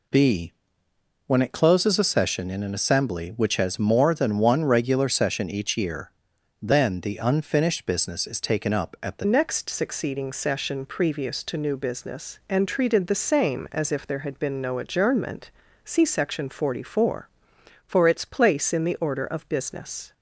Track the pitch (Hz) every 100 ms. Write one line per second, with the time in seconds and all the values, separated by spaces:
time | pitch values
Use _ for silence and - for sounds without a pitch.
0 | _ 135 139 92 85 _ _ _ _ _
1 | _ _ - 131 127 - 160 180 220 202
2 | 202 - 92 - 92 95 101 98 - 139
3 | 131 87 85 110 110 - 92 - 104 113
4 | 151 160 127 104 110 139 151 120 120 131
5 | 135 - 98 - 95 101 104 - 92 76
6 | - _ _ _ _ _ 107 147 120 92
7 | 101 101 117 151 - 165 165 - - 90
8 | - 87 - 110 - 107 107 104 85 -
9 | 98 - 202 247 320 - - - 160 -
10 | 147 135 135 - 147 139 - 139 135 -
11 | 170 147 131 - - 160 147 139 135 123
12 | - - - - - 190 196 - 254 202
13 | 180 202 - 294 175 120 - - 151 143
14 | - 143 139 135 147 135 127 127 123 180
15 | 208 269 - - - _ _ _ - -
16 | 330 - 147 - 139 - 147 123 123 -
17 | 220 - - _ _ _ - - _ 185
18 | 165 170 - - 233 143 - 165 165 -
19 | 156 135 - 156 _ 143 - - - -
20 | - _